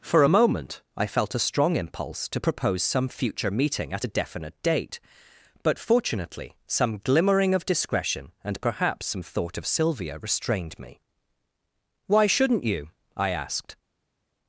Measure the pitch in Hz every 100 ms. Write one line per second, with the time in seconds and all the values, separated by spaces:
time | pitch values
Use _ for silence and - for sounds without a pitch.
0 | - 165 143 190 233 98 65 - _ -
1 | 104 - 107 123 - - 156 147 85 -
2 | 73 85 - - - - 113 92 - 135
3 | 131 - 117 - 101 104 143 - 71 95
4 | 113 - 85 90 78 _ 165 151 76 -
5 | _ - - _ _ _ 160 - - 240
6 | - 104 87 - 69 _ _ - 117 104
7 | - 143 196 196 190 185 - 175 - 101
8 | - - 71 _ 101 101 117 - 175 -
9 | - 98 - - 87 - - - 160 131
10 | 82 73 - - - 101 82 - 62 -
11 | _ _ _ _ _ _ _ _ _ _
12 | - 214 208 - 262 233 113 85 73 _
13 | _ - 95 87 69 - - - _ _
14 | _ _ _ _